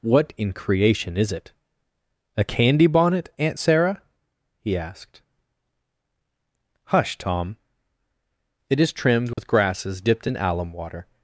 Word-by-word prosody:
"What 135 Hz, +6 st, +3 dB
in 105 Hz, -2 st, -4 dB
creation 100 Hz, -1 st, 0 dB
is 105 Hz, +2 st, 0 dB
it? -, -, -9 dB, 0.8 s
A -, -, +2 dB
candy 140 Hz, +8 st, +4 dB
bonnet, 170 Hz, +1 st, +2 dB
Aunt 155 Hz, +2 st, -2 dB
Sarah?" 175 Hz, +4 st, +2 dB, 0.6 s
he 100 Hz, -, -3 dB
asked. 85 Hz, -3 st, -10 dB, 1.6 s
"Hush, -, -, +1 dB
Tom! 90 Hz, +4 st, -5 dB, 1.1 s
It 135 Hz, +2 st, +1 dB
is 160 Hz, -1 st, +3 dB
trimmed 120 Hz, -2 st, +1 dB
with 120 Hz, -1 st, -9 dB
grasses 95 Hz, -1 st, 0 dB
dipped 115 Hz, +3 st, 0 dB
in 130 Hz, 0 st, -3 dB
alum 90 Hz, -2 st, -3 dB
water. 85 Hz, +1 st, -12 dB
110 Hz, 125 wpm, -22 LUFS, 95-145 Hz, 1.6 s, candy